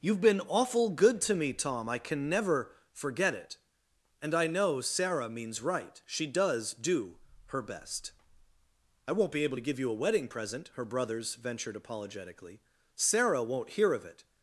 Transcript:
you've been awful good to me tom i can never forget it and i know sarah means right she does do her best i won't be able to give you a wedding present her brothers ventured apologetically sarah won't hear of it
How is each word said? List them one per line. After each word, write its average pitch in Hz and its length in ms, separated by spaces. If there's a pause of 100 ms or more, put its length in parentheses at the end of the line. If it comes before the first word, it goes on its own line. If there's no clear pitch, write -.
you've 196 180
been 202 220
awful 233 480
good 196 320
to 208 140
me 147 180
tom 120 340
i 123 120
can 143 280
never 170 480 (160)
forget 147 440
it 87 220 (640)
and 151 140
i 165 140
know 165 340
sarah 160 480
means 113 320
right 139 440
she - 200
does 139 480
do 117 460 (280)
her 135 140
best - 500 (960)
i 131 40
won't 185 200
be 147 120
able 135 140
to 120 60
give 131 180
you 127 120
a 110 40
wedding 151 340
present 110 460
her 123 100
brothers 113 500
ventured 120 400
apologetically 98 840 (340)
sarah 208 480
won't 120 280
hear 202 220
of 101 120
it - 180 (200)